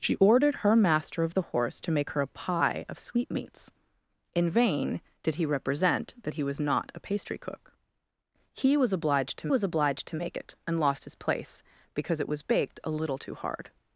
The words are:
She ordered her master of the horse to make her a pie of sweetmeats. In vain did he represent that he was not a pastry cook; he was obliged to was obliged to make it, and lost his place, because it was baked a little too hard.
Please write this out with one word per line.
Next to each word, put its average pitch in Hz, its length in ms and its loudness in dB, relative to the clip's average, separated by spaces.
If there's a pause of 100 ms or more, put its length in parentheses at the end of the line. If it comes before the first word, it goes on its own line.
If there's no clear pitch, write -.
She - 140 0
ordered 247 400 6
her 202 200 4
master 170 460 4
of 165 140 -2
the 185 80 2 (100)
horse - 280 0
to - 100 -2
make 147 180 0
her 147 120 0
a 139 60 0
pie - 640 0
of - 100 -10
sweetmeats. - 680 -6 (640)
In 175 160 2
vain 170 500 0 (220)
did 151 140 0
he 160 100 0
represent 143 800 0
that 151 100 -4
he 147 100 -4
was 139 160 -4
not 143 360 0
a - 40 -10
pastry - 380 -6
cook; - 400 -12 (760)
he 269 240 2
was 262 160 2
obliged 151 460 0
to - 100 -8
was 220 160 2
obliged 151 440 0
to - 100 -8
make 170 220 -6
it, - 220 -10 (100)
and 165 140 0
lost 143 240 2
his - 100 -14
place, - 480 -4 (320)
because 151 240 -2
it 156 80 -2
was 147 160 -4
baked 180 400 0
a 156 80 -4
little 156 260 -2
too - 180 -10
hard. - 360 -8 (240)